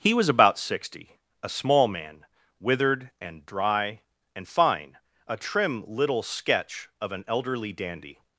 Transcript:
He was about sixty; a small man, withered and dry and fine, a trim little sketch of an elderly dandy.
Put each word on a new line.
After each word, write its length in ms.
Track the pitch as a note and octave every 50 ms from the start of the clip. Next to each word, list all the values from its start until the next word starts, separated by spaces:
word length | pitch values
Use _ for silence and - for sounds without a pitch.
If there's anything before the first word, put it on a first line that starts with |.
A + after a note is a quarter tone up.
| -
He 120 | G#3 A3+
was 140 | A#3+ G#3+ D#3
about 280 | C3+ A#2 A2 G2+ -
sixty; 600 | - - - G2+ - - - - E2+ E2+ _ - _ _ _ _ _ -
a 40 |
small 400 | G2 - - - C3 C#3+ C#3+ C3
man, 380 | A2 F#2+ E2 D#2 D#2 D#2 D2+ - _ _ _ _ _ _ _
withered 520 | F#2 A#2 C3 C3 C#3 C3+ C3+ C3 B2+ B2+ _ _
and 240 | F2+ F2 D#2+ D#2 C#2+
dry 560 | - G2+ G2 G2 G#2+ G#2 G#2 G#2 G#2 A2 G#2+ _ _ _ _ _ _ _
and 120 | G2 F#2+
fine, 500 | - - E3+ E3+ D3+ G2+ D#2 D2+ C#2 - - _ _ _ _ _
a 100 | - A2+
trim 460 | G#2+ - - - G#3 G#3 E3+ C3 A2 F#2
little 380 | G2+ G#2+ A#2 C#3+ C#3+ C3+ A2+ G2+
sketch 640 | - - - - - B2 F#2+ F2 - - - - - _ _
of 140 | G#2+ G2+
an 100 | G2 F#2 - -
elderly 460 | A2+ B2 B2 C3 B2+ A#2+ A2 G#2+ F#2
dandy. 480 | F2 F#2+ F2 E2+ D#2 D2 C#2+ C#2 _ _ _ _